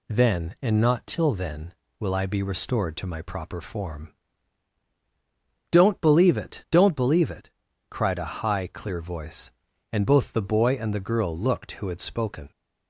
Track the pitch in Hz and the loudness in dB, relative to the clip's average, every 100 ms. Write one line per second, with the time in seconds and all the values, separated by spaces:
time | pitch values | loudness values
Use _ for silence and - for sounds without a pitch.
0 | _ 110 123 90 82 - 123 110 117 123 | _ 2 2 2 -4 -4 0 4 4 2
1 | - - 160 98 87 76 82 _ _ _ | -2 0 0 0 -4 -6 -12 _ _ _
2 | 101 92 95 98 98 95 - 123 90 78 | -2 0 0 0 0 -2 -2 0 -2 -4
3 | 95 82 - 92 78 87 - 104 92 76 | -6 -6 -8 -8 -8 -10 -8 -8 -6 -8
4 | 76 _ _ _ _ _ _ _ _ _ | -12 _ _ _ _ _ _ _ _ _
5 | _ _ _ _ _ _ _ 175 196 196 | _ _ _ _ _ _ _ 4 4 4
6 | 156 151 185 113 - - _ 165 196 147 | 4 6 6 2 -6 -14 _ 4 4 4
7 | 127 165 131 - - _ _ _ _ - | 2 2 0 -4 -14 _ _ _ _ -2
8 | 107 87 82 - 110 101 92 - 104 87 | 0 0 -4 -4 -2 -2 -4 -8 -6 -6
9 | 82 85 78 - - _ _ _ _ 107 | -6 -8 -8 -10 -12 _ _ _ _ -2
10 | 101 143 - 113 98 110 120 131 110 104 | 4 4 4 -4 0 2 2 0 -2 -4
11 | 95 113 92 80 117 117 - - 98 87 | -2 0 0 -2 -2 -2 -6 -8 -6 -4
12 | - - 110 - 73 _ _ _ | -4 -4 -4 -6 -14 _ _ _